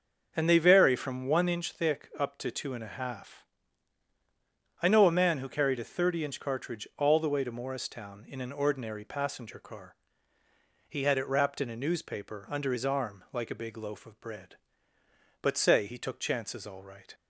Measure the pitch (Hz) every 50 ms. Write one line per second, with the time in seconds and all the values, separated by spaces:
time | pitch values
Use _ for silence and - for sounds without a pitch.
0 | _ _ _ _ _ _ _ 160 160 165 170 165 151 175 190 196 175 135 127 120
1 | - 135 127 127 131 131 151 170 180 180 175 175 170 - - - 170 160 143 -
2 | - - - - 147 139 - - - 127 - - - 143 127 117 113 104 - 123
3 | 127 127 117 98 90 - - - _ _ _ _ _ _ _ _ _ _ _ _
4 | _ _ _ _ _ _ _ _ _ _ _ _ _ _ _ _ - 185 208 220
5 | 208 175 165 175 185 180 160 135 131 131 - 147 147 139 131 120 113 - - -
6 | 175 180 165 170 156 143 131 - - 143 135 127 - - 117 107 - - _ -
7 | 143 143 151 160 156 151 143 143 135 123 117 120 123 131 131 131 - - - 120
8 | 107 101 101 101 - - 143 131 127 123 143 147 143 147 139 131 120 110 107 104
9 | 104 _ - 143 143 139 - - 123 110 - 107 - - 113 104 92 92 _ _
10 | _ _ _ _ _ _ _ _ _ _ _ _ _ _ _ _ _ _ - 147
11 | 135 143 139 135 135 135 135 139 143 143 - - 135 120 113 117 131 156 175 160
12 | - - 117 104 101 - 107 101 98 - 151 143 143 139 127 113 117 135 139 139
13 | 123 104 101 95 - - - 120 120 - 120 107 117 113 110 113 107 104 107 -
14 | - 120 101 _ - 117 110 98 95 _ - _ _ _ _ _ _ _ _ _
15 | _ _ _ _ _ _ _ _ - 139 - - - 185 156 120 104 101 123 123
16 | - 135 120 _ - - 135 120 110 - - 113 - 107 95 95 95 98 98 101
17 | - - - _ _